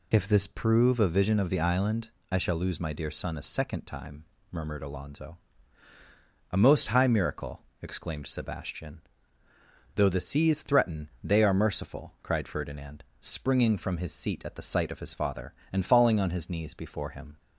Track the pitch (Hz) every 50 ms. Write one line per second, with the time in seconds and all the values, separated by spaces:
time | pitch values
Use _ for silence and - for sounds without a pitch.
0 | _ _ - 107 - - 104 101 - - _ - - 113 113 117 120 127 127 120
1 | 107 87 82 95 98 104 110 104 98 85 92 85 80 87 87 92 98 104 110 113
2 | 113 - _ _ _ _ 92 95 - - 85 82 90 92 87 80 82 78 78 78
3 | 80 76 - - - 87 80 76 - - - - 135 - - 82 - - - 69
4 | - 76 76 73 78 _ _ _ _ _ - 85 78 78 76 71 71 71 71 71
5 | 69 73 73 - 73 73 87 - _ _ _ _ _ _ _ _ _ - - -
6 | - - - _ _ _ _ _ _ _ - 95 104 131 151 135 - - 107 127
7 | 131 127 117 107 90 76 - - 71 64 - - _ _ _ _ - 82 - -
8 | - 85 78 73 71 - - - 71 76 76 76 78 - - - 80 78 78 76
9 | _ _ _ _ _ _ _ _ _ _ _ _ _ _ _ _ _ _ _ -
10 | 101 98 90 110 - - - 151 165 160 151 - - - 139 135 92 - 80 76
11 | 76 - _ _ - 80 101 110 107 101 95 95 107 107 - - - - - -
12 | 80 80 _ _ - - 82 78 76 - - 78 73 73 73 73 71 71 73 76
13 | - _ _ _ - - - - _ 131 131 127 123 113 107 92 - 101 90 80
14 | 90 85 - - - 107 90 - - 76 - - - - - 90 85 71 78 -
15 | 82 - - - 78 71 67 64 62 65 _ _ _ _ - 95 92 - 127 120
16 | 120 117 110 104 98 90 85 90 - - 90 82 82 76 - - 82 - - 76
17 | 73 71 - 67 69 73 76 _ _ _ _